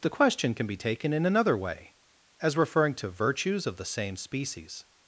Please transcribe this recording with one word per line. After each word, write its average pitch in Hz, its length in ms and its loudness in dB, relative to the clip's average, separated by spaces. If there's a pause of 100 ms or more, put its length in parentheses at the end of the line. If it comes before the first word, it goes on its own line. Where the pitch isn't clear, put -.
The - 80 2
question 214 480 4
can 120 100 -2
be 101 120 -4
taken 117 360 -2
in 156 120 2
another 190 320 4
way, 92 380 -8 (460)
as 156 160 2
referring 151 380 2
to 101 140 -6
virtues 139 580 0
of 98 80 -4
the 95 100 -8
same 98 300 -4
species. 110 720 -8 (220)